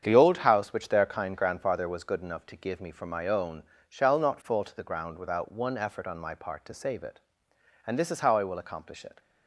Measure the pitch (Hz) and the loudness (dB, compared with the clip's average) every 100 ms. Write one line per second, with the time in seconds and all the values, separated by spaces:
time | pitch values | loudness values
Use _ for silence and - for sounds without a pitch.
0 | 107 117 165 180 135 104 101 113 - 107 | 8 8 8 6 4 4 2 -6 0 2
1 | 101 - 95 95 92 92 98 87 87 87 | 2 0 -6 0 -2 0 -2 -2 -2 -6
2 | - 95 87 82 - 90 95 90 87 - | -6 -6 -6 -10 -12 -10 -8 -8 -10 -12
3 | 85 85 87 104 87 80 - _ _ - | -8 -6 -2 -2 -2 -8 -16 _ _ 0
4 | 135 147 147 - - 110 98 - 90 85 | 2 4 2 -2 -2 -2 -2 -12 -8 -6
5 | 82 82 87 87 - 104 123 127 104 - | -6 -10 -6 -4 -4 -6 -6 -4 -6 -6
6 | 92 82 80 78 - 76 - - 143 110 | -10 -8 -10 -10 -10 -12 -14 -10 -8 -8
7 | 65 - _ _ _ _ _ _ - 123 | -12 -16 _ _ _ _ _ _ -6 -4
8 | 170 165 139 107 98 87 - 82 - 73 | -2 0 2 2 0 -6 -8 -12 -12 -18
9 | - - _ _ | -18 -20 _ _